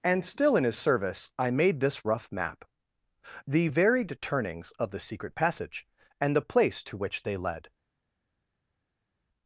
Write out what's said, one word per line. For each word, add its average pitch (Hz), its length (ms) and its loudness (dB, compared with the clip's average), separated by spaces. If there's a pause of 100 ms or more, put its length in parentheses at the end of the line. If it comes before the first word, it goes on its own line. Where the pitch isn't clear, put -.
And 180 220 2
still 285 300 4
in 160 80 4
his 117 140 2
service 98 600 0
I 127 140 0
made 156 280 2
this 135 240 0
rough 113 280 0
map 90 340 -6 (800)
the 165 220 2
varied 180 560 2
turnings 92 580 -4
of 110 120 0
the 95 80 -6
secret - 360 -8
passage, - 520 -4 (340)
and 143 140 2
the 147 60 4
place 175 420 0
to - 140 -12
which 95 260 -6
they 101 140 -2
led. 87 320 -6 (1800)